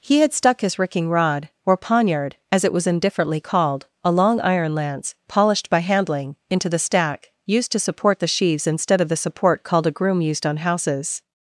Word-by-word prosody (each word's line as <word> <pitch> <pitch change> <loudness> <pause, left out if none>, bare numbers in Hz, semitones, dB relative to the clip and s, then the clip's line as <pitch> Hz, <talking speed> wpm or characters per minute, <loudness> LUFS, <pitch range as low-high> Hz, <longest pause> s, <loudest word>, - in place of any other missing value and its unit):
He 285 +2 +4
had 300 -2 +4
stuck 255 -3 +3
his 195 -3 -2
ricking 180 -3 -1
rod, 160 -3 0
or 190 -1 +4
poniard, 180 - 0 0.2
as 190 0 +3
it 195 - +2
was 175 0 0
indifferently 175 -3 0
called, 150 -4 -1 0.2
a 175 - +2
long 205 +6 +3
iron 175 -4 0
lance, 145 -2 -5
polished 205 0 +2
by 170 - +3
handling, 165 -7 -1
into 185 -1 -1
the 170 -1 -1
stack, 165 -3 0
used 230 +5 0
to 220 - 0
support 195 +2 +1
the 170 - -1
sheaves 165 -3 +1
instead 165 +4 +1
of 170 - -1
the 165 - 0
support 170 +1 0
called 170 -2 0
a 160 - +2
groom 185 +2 0
used 155 -1 -2
on 150 0 -1
houses. 160 -3 -2
175 Hz, 200 wpm, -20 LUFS, 155-195 Hz, 0.2 s, He